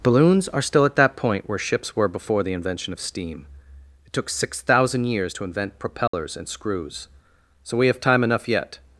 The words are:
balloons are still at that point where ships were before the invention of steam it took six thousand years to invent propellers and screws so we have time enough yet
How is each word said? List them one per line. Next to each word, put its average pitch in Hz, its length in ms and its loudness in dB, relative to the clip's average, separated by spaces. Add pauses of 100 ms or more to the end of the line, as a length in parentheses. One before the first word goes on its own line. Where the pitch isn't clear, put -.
balloons 165 460 6
are 139 140 -2
still 147 200 4
at 143 120 2
that 139 200 4
point 101 320 -2
where 101 120 -4
ships - 360 -4
were 107 120 2
before 101 340 -2
the 95 120 -2
invention 90 380 -6
of 90 120 -10
steam 80 460 -8 (600)
it - 60 -18
took - 160 -4
six - 320 -6
thousand 127 460 2
years 101 280 -2
to - 120 -10
invent 98 340 -6
propellers 90 580 -4
and 85 140 -12
screws 90 580 -8 (560)
so 117 140 -4
we 127 80 4
have 127 160 0
time 127 200 4
enough 113 240 0
yet 104 340 -2 (200)